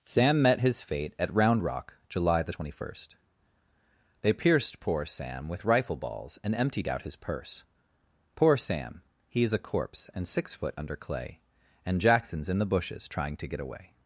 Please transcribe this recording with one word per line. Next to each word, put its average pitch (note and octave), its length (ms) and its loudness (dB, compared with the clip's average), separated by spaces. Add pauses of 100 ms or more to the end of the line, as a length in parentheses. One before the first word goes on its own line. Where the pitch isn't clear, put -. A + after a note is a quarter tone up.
Sam C#3+ 360 4
met B2+ 200 6
his B2+ 200 2
fate D2 380 -4
at E2+ 140 0
Round A2 300 6
Rock, C2 340 -4 (120)
July E2+ 340 2
the E2 80 -6
twenty D2+ 220 -8
first, - 460 -12 (1040)
They G#2+ 120 4
pierced - 460 2
poor D#2 260 -2
Sam C2+ 440 -8
with F2+ 160 -8
rifle A2+ 320 2
balls - 460 -10
and G#2+ 120 -2
emptied A#2+ 340 -2
out C2 140 -4
his - 120 -10
purse. - 500 -10 (680)
Poor D#3 220 6
Sam D2+ 460 -6 (260)
he A#2+ 140 0
is A2 100 2
a G#2+ 60 0
corpse - 560 -4
and F#2 120 -4
six - 280 -4
foot - 220 -6
under D2 200 -6
clay, - 440 -8 (440)
And F#2 160 0
Jackson's F#2 480 2
in F#2 100 0
the G#2 80 2
bushes - 420 -2
trying D2 280 -4
to D2+ 100 -10
get C#2+ 140 -6
away. C#2 340 -12 (100)